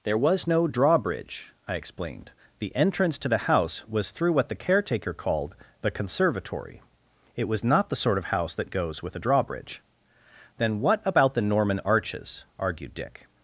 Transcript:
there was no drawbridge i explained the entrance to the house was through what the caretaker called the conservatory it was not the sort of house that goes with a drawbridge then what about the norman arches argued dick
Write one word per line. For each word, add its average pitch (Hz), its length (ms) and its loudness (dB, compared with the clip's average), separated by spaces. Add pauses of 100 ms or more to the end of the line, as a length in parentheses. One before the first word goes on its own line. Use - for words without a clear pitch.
there 107 140 0
was 165 300 2
no 165 200 2
drawbridge 120 840 0 (160)
i 98 60 -4
explained 76 580 -8 (260)
the - 160 -6
entrance 175 440 2
to - 100 -4
the 113 220 0
house 107 360 2
was 107 260 -2
through 170 200 0
what 139 160 2
the 107 80 -6
caretaker 180 560 0
called 78 440 -2 (260)
the 110 80 0
conservatory 101 920 -4 (540)
it 107 140 -2
was 110 140 0
not 147 260 2
the 139 60 -2
sort 107 200 0
of 92 100 -2
house 85 280 -2
that - 160 -6
goes 85 320 -4
with 87 120 -8
a 87 60 -10
drawbridge 120 640 -2 (720)
then 110 240 0
what 196 240 2
about 139 300 4
the 113 80 0
norman 104 380 2
arches - 680 -2 (120)
argued 76 360 -6
dick - 320 -12 (180)